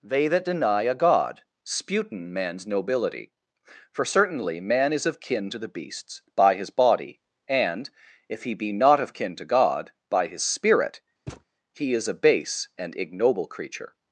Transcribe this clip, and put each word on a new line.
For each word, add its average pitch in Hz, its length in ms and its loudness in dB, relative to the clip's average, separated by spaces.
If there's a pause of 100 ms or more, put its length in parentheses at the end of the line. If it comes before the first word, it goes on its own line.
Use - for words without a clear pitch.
They 135 260 0
that 180 160 2
deny 131 380 2
a 123 120 0
God, 123 480 2 (200)
sputin 143 720 -6
man's 92 320 -4
nobility; 101 680 -2 (580)
for 139 120 -2
certainly 127 560 0
man 127 340 2
is 147 120 -4
of 160 140 -2
kin 98 320 -4
to 120 80 -10
the 110 80 -8
beasts, - 560 -12 (120)
by 98 200 6
his 95 160 -8
body; 107 480 2 (280)
and, 113 440 -2 (360)
if - 160 -10
he 120 120 -4
be 104 180 -4
not 135 260 6
of 123 140 -6
kin 92 220 -6
to 85 100 -14
God, 80 460 2 (180)
by 90 160 2
his 85 180 -8
spirit, - 580 0 (720)
he 135 200 -4
is 110 160 -2
a 98 40 -4
base - 540 0 (100)
and 90 200 -10
ignoble 95 500 0
creature. - 480 -12 (160)